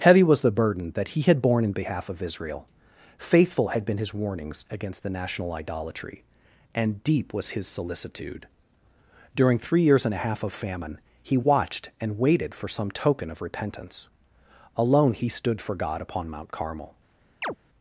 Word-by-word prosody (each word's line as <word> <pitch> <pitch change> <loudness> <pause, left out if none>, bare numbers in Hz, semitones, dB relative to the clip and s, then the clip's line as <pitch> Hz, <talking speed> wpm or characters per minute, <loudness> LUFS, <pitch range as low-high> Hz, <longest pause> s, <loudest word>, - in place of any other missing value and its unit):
Heavy 180 +2 +10
was 155 -5 +7
the 125 - +5
burden 105 -6 0
that 100 -2 -3
he 155 - -2
had 155 -5 +5
borne 120 -2 +4
in 105 -2 0
behalf - - -6
of - - -8
Israel; - - -6 0.5
faithful 175 +1 +4
had 115 -3 -2
been 110 -3 -2
his 105 -1 -4
warnings 95 -8 -4
against 100 -4 -5
the 100 - -5
national 90 -2 -5
idolatry; 80 0 -8 0.5
and 110 -2 -2
deep 150 -6 0
was - - +3
his - - +1
solicitude - - -1 0.9
during 130 -2 +5
three 170 +9 +2
years 140 -5 +6
and 110 - 0
a 95 - -4
half 110 -2 -3
of 100 - -4
famine 90 -8 -8 0.2
he 130 - 0
watched 140 +3 +2
and 110 -2 -4
waited 145 +9 +2
for - - -8
some 100 -3 0
token 140 - 0
of 80 - -12
repentance. - - -7 0.7
Alone 130 +3 +5
he 120 - -4
stood 115 -2 0
for - - -5
God - - -4
upon 90 -3 -7
Mount 75 +1 -12
Carmel. 80 -2 -8
110 Hz, 170 wpm, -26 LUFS, 90-130 Hz, 0.9 s, Heavy